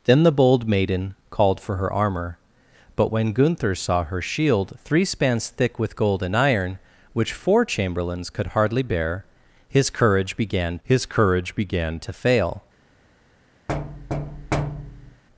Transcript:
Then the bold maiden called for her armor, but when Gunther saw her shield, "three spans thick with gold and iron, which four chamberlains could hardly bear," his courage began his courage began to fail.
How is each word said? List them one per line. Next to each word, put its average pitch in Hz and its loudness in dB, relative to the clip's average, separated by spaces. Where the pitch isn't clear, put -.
Then 135 6
the 170 6
bold 131 4
maiden 95 0
called 98 2
for - -6
her 92 -2
armor, 90 -4
but 107 2
when 110 0
Gunther 127 2
saw 87 0
her 90 -4
shield, 120 -2
"three 165 2
spans 123 -2
thick - -2
with 110 -2
gold 101 0
and 104 -2
iron, 107 0
which 113 -2
four 220 2
chamberlains 87 -4
could - -6
hardly 107 0
bear," 87 -2
his 135 2
courage 98 2
began 87 -2
his 131 2
courage 90 0
began 82 -2
to - -12
fail. 107 0